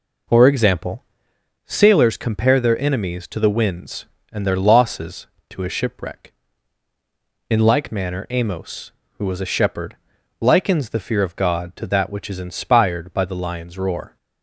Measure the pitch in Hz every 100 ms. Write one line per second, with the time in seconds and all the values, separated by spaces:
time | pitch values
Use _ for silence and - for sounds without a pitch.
0 | _ _ _ 117 131 139 104 90 90 104
1 | _ _ _ _ _ _ _ - 208 190
2 | 117 - 120 107 127 131 117 113 147 131
3 | 95 87 - 110 107 107 107 87 - -
4 | - _ _ 107 98 95 98 117 120 -
5 | 90 - - _ _ - 92 - 127 _
6 | 85 - - _ _ _ _ _ _ _
7 | _ _ _ _ _ 110 110 131 - 104
8 | 92 90 - 127 113 87 - - - _
9 | _ _ 98 92 95 - 104 - 85 -
10 | _ _ _ _ 113 170 - 170 127 110
11 | - 107 92 - 95 85 90 - 98 98
12 | 92 101 - 92 90 - - 120 98 87
13 | 85 - 92 92 87 87 85 87 95 87
14 | - _ _ _